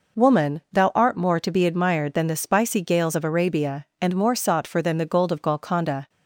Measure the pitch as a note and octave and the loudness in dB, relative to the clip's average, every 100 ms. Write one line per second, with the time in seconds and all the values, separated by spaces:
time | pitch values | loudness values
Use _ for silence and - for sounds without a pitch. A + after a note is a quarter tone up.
0 | _ - C4 A3 D3 D3+ _ G3 F#3+ - | _ 2 4 4 2 -2 _ 0 2 4
1 | A#3+ F#3+ F3+ E3+ - F3+ F3 F3 F3+ E3 | 0 0 0 0 0 0 2 2 0 0
2 | D3 E3 D#3+ D#3 - F#3+ A#3 G#3+ E3+ E3+ | -2 -2 -2 -4 0 0 2 -2 0 0
3 | E3 D#3+ D#3+ E3 F3+ D#3 D3 C#3 - _ | 0 -2 -2 0 0 0 -2 -6 -12 _
4 | F3+ F#3 G#3+ A#3+ - E3 - E3+ E3 D#3+ | -2 0 0 0 -2 -2 -2 -2 0 -2
5 | D#3+ F3+ F3+ D#3 D#3+ D3+ - F3 E3 C#3 | 0 0 0 -2 -2 -4 -4 -4 -2 -6
6 | C#3 _ | -10 _